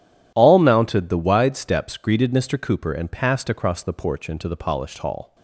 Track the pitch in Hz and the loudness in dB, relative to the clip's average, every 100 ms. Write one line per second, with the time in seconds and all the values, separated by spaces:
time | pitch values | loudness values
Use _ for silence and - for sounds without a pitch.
0 | _ _ _ - 127 190 151 113 117 104 | _ _ _ 4 6 8 6 4 2 -2
1 | 87 90 85 104 131 135 - 78 - - | 0 -2 2 2 2 -2 -4 -4 -4 -8
2 | - 110 127 127 - 139 - 98 80 73 | -2 0 2 0 -2 -6 -2 -2 -2 -6
3 | 85 - 127 135 - 110 95 85 - 85 | -6 -4 -2 -2 -4 -4 -2 -4 -8 -6
4 | 90 71 - 80 90 85 - 71 67 - | -6 -6 -8 -8 -6 -6 -4 -6 -6 -8
5 | 73 50 - _ | -8 -8 -14 _